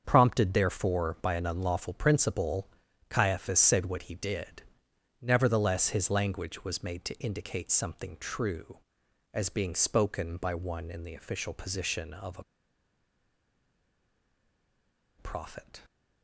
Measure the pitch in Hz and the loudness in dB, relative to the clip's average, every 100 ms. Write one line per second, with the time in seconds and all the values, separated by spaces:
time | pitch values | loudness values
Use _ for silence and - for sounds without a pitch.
0 | - 135 123 - 98 101 92 - 98 90 | 8 8 8 6 4 4 2 2 0 0
1 | 82 - 92 87 87 85 92 90 - - | -2 -2 -2 0 -2 -2 0 -2 -4 0
2 | 151 151 - 104 82 92 - - _ _ | 4 4 2 0 -2 -2 -6 -20 _ _
3 | _ - 98 92 - 95 - 101 92 90 | _ 2 2 2 0 4 6 4 2 -6
4 | - 85 98 90 - - - _ _ _ | -8 -8 -4 -4 -6 -14 -20 _ _ _
5 | _ _ 120 123 123 110 104 92 - 107 | _ _ 2 4 6 4 4 2 0 0
6 | - 101 101 92 85 - 95 87 92 87 | 2 2 2 -2 -6 -8 -6 -6 -6 -6
7 | - - 117 101 - 92 - - 87 - | -8 -6 -4 -6 -6 -8 -2 -2 -2 -6
8 | 92 - - - 110 82 - - _ _ | -10 -10 -10 -4 -2 -4 -10 -20 _ _
9 | _ _ _ - 101 110 92 80 - 113 | _ _ _ -4 -2 -2 -2 -2 2 2
10 | 104 - 82 85 92 85 90 82 82 87 | 2 -2 -6 -4 -4 -4 -4 -6 -8 -10
11 | 85 78 - 95 - 80 95 95 87 - | -10 -12 -8 -6 -6 -8 -6 -4 -4 -4
12 | 80 85 98 92 - _ _ _ _ _ | -6 -10 -10 -12 -18 _ _ _ _ _
13 | _ _ _ _ _ _ _ _ _ _ | _ _ _ _ _ _ _ _ _ _
14 | _ _ _ _ _ _ _ _ _ _ | _ _ _ _ _ _ _ _ _ _
15 | _ _ - 87 80 - - - - _ | _ _ -8 -8 -8 -14 -16 -20 -20 _
16 | _ _ | _ _